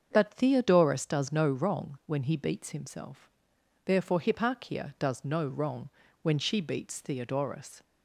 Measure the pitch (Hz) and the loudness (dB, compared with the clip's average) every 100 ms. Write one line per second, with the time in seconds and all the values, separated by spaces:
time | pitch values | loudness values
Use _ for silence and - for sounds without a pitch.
0 | _ 214 208 - 262 269 240 180 151 131 | _ 2 2 2 4 4 6 6 6 2
1 | - 147 135 151 156 131 180 160 - 139 | -2 -2 0 2 2 2 0 -2 -6 -14
2 | - 147 127 160 156 156 - 151 139 - | -4 -4 0 -2 -2 -6 -8 -10 -10 -12
3 | - 139 _ _ _ _ _ _ - 190 | -14 -16 _ _ _ _ _ _ 0 0
4 | - 175 - 214 233 262 - - - - | 2 0 0 0 -2 -4 -8 -8 -8 -2
5 | 143 120 139 160 143 135 147 123 131 _ | -2 -2 -4 -2 -2 -2 -4 -4 -12 _
6 | _ _ 165 147 - 214 143 127 - - | _ _ -2 0 0 -2 -2 -6 -6 -12
7 | - 131 120 135 135 - - - _ _ | -8 -6 -4 -2 -4 -8 -14 -20 _ _